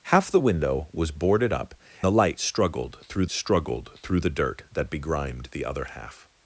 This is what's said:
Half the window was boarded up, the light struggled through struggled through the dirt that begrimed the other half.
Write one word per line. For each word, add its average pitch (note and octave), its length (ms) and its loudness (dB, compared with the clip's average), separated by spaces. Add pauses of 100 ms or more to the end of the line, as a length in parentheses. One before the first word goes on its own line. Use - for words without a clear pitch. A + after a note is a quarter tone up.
Half F#3 260 4
the F#3+ 80 6
window D#2 520 2
was D#2+ 200 -2
boarded F#2+ 420 2
up, B1+ 220 -6 (280)
the F#2+ 80 4
light G#2 280 4
struggled C2 640 -2
through F#2 260 -2
struggled D2+ 680 -2
through F2+ 240 0
the E2+ 100 0
dirt C#2 420 -2
that D2 200 -4
begrimed C#2+ 600 -6
the C#2 140 -8
other C2+ 200 -6
half. - 440 -18 (160)